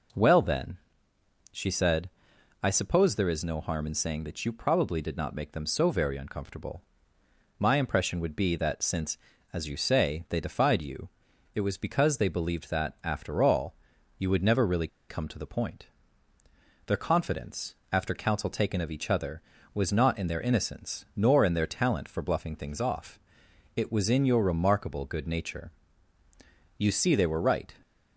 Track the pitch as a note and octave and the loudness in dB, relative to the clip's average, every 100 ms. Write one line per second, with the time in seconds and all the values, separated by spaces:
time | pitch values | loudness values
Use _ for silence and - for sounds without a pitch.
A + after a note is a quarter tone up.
0 | _ - A#2 E3+ E2+ C2+ - F2+ _ _ | _ 2 6 6 6 -2 -2 -12 _ _
1 | _ _ _ _ - - G2 - F2+ D#2+ | _ _ _ _ -20 -4 -4 2 2 2
2 | F#2 _ _ _ _ _ G2+ - - F3+ | -2 _ _ _ _ _ 0 0 2 4
3 | F#3+ G#2+ F#2 D#2+ E2 D#2 - D#2 D2+ D#2 | 4 2 0 0 -2 -4 -2 -4 -2 -4
4 | E2 D#2 D#2 - A#2 A2+ - F3 A#2+ E2 | -4 -4 -6 -6 -6 -4 0 0 0 -2
5 | D#2 D2 C#2+ D2+ D2+ D#2 D2+ - E3+ G#2 | -4 -4 -6 -6 -8 -6 -4 0 0 2
6 | D2 C#2 C#2 - C#2 C#2+ C#2+ - _ _ | 0 -2 -8 -10 -10 -10 -10 -12 _ _
7 | _ _ _ _ _ _ G#2 C#3 C3 G2 | _ _ _ _ _ _ 0 2 2 0
8 | - F2+ E2 D#2 F#2+ E2 D#2+ - - E2 | 0 -2 -4 0 0 2 0 -2 -4 -4
9 | D#2 - - _ _ F2+ D#2 C#2+ - C3 | -4 -8 -14 _ _ -8 -6 -6 0 2
10 | D#2+ D#2 - E2+ D#2+ - C#3 G#2 C#2+ C2+ | 2 -2 -4 -4 -2 0 2 2 -2 -10
11 | - _ _ _ _ A2 G2 F#2+ G2+ - | -12 _ _ _ _ -4 -2 -2 -4 0
12 | D3+ C#3+ G2 F2 E2+ E2+ - E2 D2+ - | 0 2 0 0 -2 -4 -2 -2 -2 -4
13 | E2 D2+ - D#2 C#3 D2+ D2+ _ _ _ | -6 -6 -4 2 2 2 -2 _ _ _
14 | _ _ F#2+ F#2+ G2 A#2 G#2 F2 D#2+ _ | _ _ 0 2 4 4 2 2 -2 _
15 | _ - D#2 - D#2 - G#2 G2 - _ | _ -6 -6 -8 -8 -4 -6 -8 -20 _
16 | _ _ _ _ _ _ _ _ - G#2 | _ _ _ _ _ _ _ _ -2 -2
17 | - E3+ - D#2+ A#1 - - _ _ F#2+ | 2 2 2 -4 -6 -12 -12 _ _ -2
18 | - F#2 - G#2 F#2+ - G#2 F2+ D#2+ D#2 | -2 -4 0 0 -2 0 0 0 -4 -6
19 | - F#2 C#2+ D2+ _ _ - G#2 F#2 G2+ | -2 -2 -2 -8 _ _ -8 -2 2 4
20 | B2+ - F2+ E2 A#2 A#2+ - - - - | 4 2 -2 0 2 0 0 -10 -12 -14
21 | - - A2+ C#3+ G2 E2 D#2+ - B2 E2 | -10 0 4 6 4 2 -2 0 0 0
22 | - - D#2 D#2+ E2 D#2 D2 D2 A#2+ E2+ | -4 -6 -2 -2 -2 -8 -8 -4 -4 -4
23 | - - _ _ _ - _ - A2 A2 | -10 -20 _ _ _ -20 _ -4 0 0
24 | G2 C3 C3+ A#2+ G2 E2 F#2 G2+ - C#2+ | 2 4 4 4 4 4 4 2 0 -6
25 | C#2 D#2+ D2+ E2 - - E2 _ _ _ | -4 -4 -2 -4 -4 -12 -14 _ _ _
26 | _ _ _ _ - _ _ _ G#2 - | _ _ _ _ -20 _ _ _ 0 2
27 | F#3 B2 E2+ D#2+ A2 F2 - - _ _ | 2 4 4 2 2 0 -4 -20 _ _
28 | _ | _